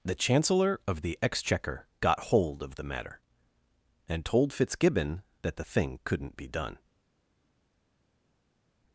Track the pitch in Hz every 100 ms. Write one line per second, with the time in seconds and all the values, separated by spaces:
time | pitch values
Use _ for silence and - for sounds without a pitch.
0 | 92 92 - 131 160 185 190 196 - 82
1 | 85 80 113 - - 85 - 65 - _
2 | 87 - - 120 82 71 71 67 71 64
3 | - - _ _ _ _ _ _ _ _
4 | - 82 - 117 143 - 131 - 175 113
5 | 73 87 - _ 82 - 80 - 73 64
6 | - 87 67 - 64 80 62 50 _ _
7 | _ _ _ _ _ _ _ _ _ _
8 | _ _ _ _ _ _ _ _ _